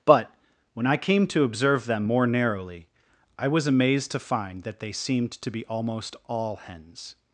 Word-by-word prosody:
But, -, -, +7 dB, 0.4 s
when 120 Hz, +3 st, -2 dB
I 145 Hz, +2 st, +4 dB
came 195 Hz, +4 st, +3 dB
to 165 Hz, -4 st, +2 dB
observe 130 Hz, +1 st, +2 dB
them 115 Hz, -3 st, -1 dB
more 120 Hz, +3 st, +3 dB
narrowly, 95 Hz, -8 st, -1 dB, 0.5 s
I 135 Hz, -, -1 dB
was 155 Hz, 0 st, +2 dB
amazed 130 Hz, 0 st, +3 dB
to -, -, -2 dB
find 95 Hz, -4 st, -5 dB
that 110 Hz, -, -10 dB
they 110 Hz, -1 st, -8 dB
seemed 120 Hz, +1 st, -1 dB
to -, -, -8 dB
be 115 Hz, +1 st, -8 dB
almost 110 Hz, 0 st, -5 dB
all 115 Hz, -3 st, -4 dB
hens. 85 Hz, -2 st, -16 dB
115 Hz, 180 wpm, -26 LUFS, 105-135 Hz, 0.5 s, But